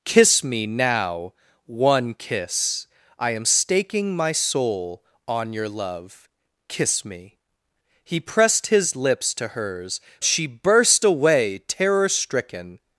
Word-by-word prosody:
Kiss 230 -1 +7
me 115 -6 -4
now, 105 -7 -2 0.3
one 125 0 +1
kiss. - - -3 0.3
I 120 - -2
am 110 0 -7
staking 195 - +1
my 160 -1 -1
soul 110 - -2 0.2
on 115 -1 -5
your 110 0 -6
love. 95 -3 -11 0.4
Kiss - - -1
me!" 95 0 -17 0.7
He 170 - -5
pressed 220 +6 +2
his 200 -8 +2
lips 130 +1 -1
to 115 - -6
hers, 95 -4 -8 0.2
she 165 - +2
burst 200 - +4
away, 155 - +2
terror 195 - 0
stricken. 105 - -4
120 Hz, 120 wpm, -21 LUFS, -, 0.7 s, Kiss